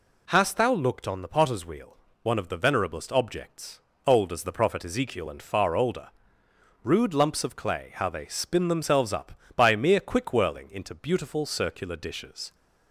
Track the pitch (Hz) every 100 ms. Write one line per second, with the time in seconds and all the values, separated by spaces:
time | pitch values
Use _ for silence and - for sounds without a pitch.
0 | _ _ - 175 196 - 233 226 127 -
1 | - 95 92 147 156 107 82 73 80 -
2 | _ _ 117 113 87 87 120 131 90 82
3 | - 127 113 76 - - - - _ _
4 | - 123 90 87 90 - 110 85 87 101
5 | 131 90 78 73 - 107 95 85 123 101
6 | - _ _ _ _ _ _ _ 113 185
7 | 240 143 151 - 135 - 107 80 65 -
8 | 92 80 73 - - 175 175 170 151 143
9 | 113 90 - - - - 117 107 147 196
10 | - 247 - 120 90 69 69 98 - 80
11 | 139 175 143 156 147 - 87 - 92 85
12 | 82 - - - - _ _ _ _